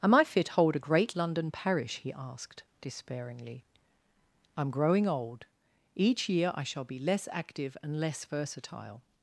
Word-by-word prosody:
"Am 205 +6 +9
I 305 - +11
fit 190 - +1
hold 160 -3 +5
a - - +1
great 160 - +2
London 165 -1 -1
parish?" 155 -8 -1
he 130 - -8
asked, 130 -2 -12 0.2
despairingly. 120 -2 -10 0.9
"I'm 145 -2 -1
growing 165 +9 +4
old. 120 -9 -3 0.5
Each 220 +4 +3
year 175 -1 +2
I 145 - -4
shall 135 +1 -5
be 130 +1 -10
less 190 +8 0
active 150 -5 -6
and 150 0 -5
less 160 -4 -3
versatile. 135 -6 -8
150 Hz, 155 wpm, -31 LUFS, 130-175 Hz, 0.9 s, I